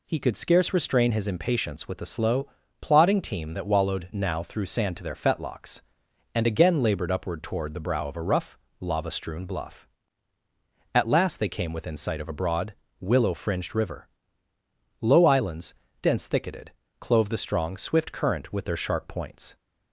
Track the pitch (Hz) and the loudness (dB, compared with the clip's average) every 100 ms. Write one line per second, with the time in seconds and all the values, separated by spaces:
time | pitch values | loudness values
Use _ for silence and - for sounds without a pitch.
0 | _ 156 127 104 - 170 180 180 - 131 | _ 0 0 0 4 4 4 2 2 4
1 | 120 110 98 90 - 123 - 76 - 92 | 4 2 -2 -2 -2 -2 -2 -6 -8 -4
2 | - - 110 127 135 _ _ _ - 151 | -4 0 2 0 -2 _ _ _ 4 6
3 | 175 208 - 90 78 90 92 101 98 98 | 6 2 -2 -4 -4 -6 2 2 2 -2
4 | 87 101 95 82 85 113 98 - 101 87 | -4 -4 -2 -2 -4 -4 0 0 0 -4
5 | 85 - 135 - 73 - - - _ _ | -8 -2 -2 -2 -6 -10 -10 -10 _ _
6 | _ _ _ 117 117 107 175 165 117 98 | _ _ _ 0 0 4 4 6 2 2
7 | 87 92 - 82 - 90 78 78 82 78 | 0 -2 -2 -8 -6 -6 -4 -6 -4 -4
8 | 76 85 85 147 - - _ _ 87 80 | -4 -4 0 0 -2 -20 _ _ -2 -2
9 | 80 - - 78 90 87 - - _ _ | -2 -6 -6 -8 -6 -6 -8 -16 _ _
10 | _ _ _ _ _ _ _ _ _ 127 | _ _ _ _ _ _ _ _ _ 0
11 | 113 151 185 - 101 - 85 82 85 78 | 4 2 2 0 -2 -2 -4 -4 -6 -4
12 | - 80 78 76 90 82 92 - _ _ | -2 -4 -6 -4 0 0 -4 -10 _ _
13 | 95 127 107 85 - 92 90 110 101 76 | 0 2 2 0 -2 -2 -2 -2 -2 -6
14 | - _ _ _ _ _ _ _ _ _ | -16 _ _ _ _ _ _ _ _ _
15 | 110 151 165 135 98 80 - - _ _ | 4 6 6 4 0 -4 -6 -8 _ _
16 | 170 123 - 135 - - - _ _ _ | 0 0 0 -2 -2 -12 -16 _ _ _
17 | - 117 101 110 - 95 82 95 - 160 | 2 4 4 0 0 0 -2 -4 0 0
18 | - - 143 80 - 101 - 85 - 82 | 0 -4 -2 -2 -4 -6 -4 -4 -2 -2
19 | - 90 73 - - - _ _ _ | -4 -8 -8 -8 -8 -10 _ _ _